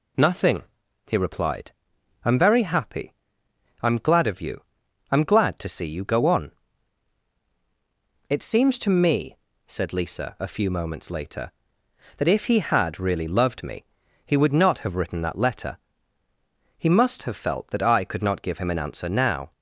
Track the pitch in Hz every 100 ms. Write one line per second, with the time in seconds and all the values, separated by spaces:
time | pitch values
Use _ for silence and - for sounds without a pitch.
0 | _ - 151 180 175 92 - _ _ _
1 | _ 104 90 - 80 55 - _ _ _
2 | _ _ 120 127 185 240 185 160 - -
3 | - _ _ _ _ _ _ _ 117 117
4 | - 170 123 92 78 - _ _ _ _
5 | _ 139 151 214 147 - 92 - 80 80
6 | 98 113 147 156 76 _ _ _ _ _
7 | _ _ _ _ _ _ _ _ _ _
8 | _ _ _ 147 - 226 269 - 208 185
9 | 175 113 69 - _ _ _ - 92 90
10 | 87 - 73 - 92 - 98 90 80 80
11 | - 85 73 - 62 _ _ _ _ _
12 | - - 156 208 - 226 - 127 85 80
13 | 92 85 82 98 127 - 67 52 _ _
14 | _ _ - 143 143 143 185 - 101 90
15 | 85 87 82 - 123 - 78 - _ _
16 | _ _ _ _ _ _ _ _ 165 185
17 | 247 - - 104 - 67 - - 107 113
18 | 95 95 101 98 92 82 90 85 73 -
19 | 87 107 131 71 69 _